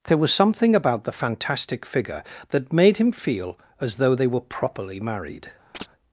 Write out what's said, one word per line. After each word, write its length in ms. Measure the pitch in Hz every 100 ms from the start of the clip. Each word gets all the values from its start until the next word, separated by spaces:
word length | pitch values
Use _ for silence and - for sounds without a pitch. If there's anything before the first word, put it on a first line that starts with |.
There 120 | - 156
was 160 | 156
something 440 | - 208 214 233
about 280 | 214 143 117
the 100 | -
fantastic 720 | - 123 110 - 139 - 120
figure 380 | - 139 104 73 - - -
that 240 | 139 131
made 240 | 165 196 202
him 140 | 233
feel 480 | 226 - 104 90 - _ _
as 160 | 123 98
though 180 | 131
they 120 | 127 127
were 140 | 120
properly 600 | - - 131 - 95 98
married. 500 | 113 104 76 - - - _ - - _ _